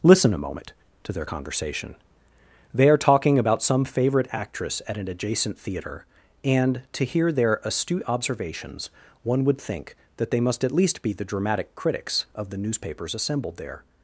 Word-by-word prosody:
Listen 175 Hz, -, +10 dB
a -, -, -3 dB
moment 70 Hz, -1 st, -9 dB, 0.3 s
to -, -, -6 dB
their -, -, -6 dB
conversation: -, -, -5 dB, 0.8 s
they 130 Hz, +3 st, +7 dB
are 150 Hz, -1 st, +6 dB
talking 140 Hz, +1 st, +6 dB
about 110 Hz, -3 st, +3 dB
some 135 Hz, 0 st, +3 dB
favourite 130 Hz, -1 st, +1 dB
actress 110 Hz, -1 st, -4 dB
at 110 Hz, -, -4 dB
an 100 Hz, -3 st, -6 dB
adjacent 105 Hz, +5 st, -2 dB
theatre, -, -, -8 dB, 0.4 s
and, 130 Hz, -1 st, +2 dB
to -, -, -1 dB
hear 165 Hz, +6 st, +1 dB
their 115 Hz, -5 st, +3 dB
astute 175 Hz, +11 st, -1 dB
observations, 120 Hz, -8 st, -4 dB, 0.3 s
one 125 Hz, +3 st, +1 dB
would 140 Hz, 0 st, +2 dB
think -, -, -9 dB, 0.2 s
that -, -, -3 dB
they 120 Hz, -, +2 dB
must 125 Hz, +1 st, 0 dB
at 130 Hz, -, +2 dB
least 180 Hz, +4 st, +2 dB
be 110 Hz, -, -1 dB
the 105 Hz, 0 st, -7 dB
dramatic 105 Hz, +2 st, -3 dB
critics -, -, -1 dB
of 105 Hz, -2 st, -8 dB
the 100 Hz, -, -9 dB
newspapers 110 Hz, +3 st, -4 dB
assembled 140 Hz, +5 st, -3 dB
there. -, -, -11 dB
125 Hz, 170 wpm, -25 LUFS, 110-135 Hz, 0.8 s, Listen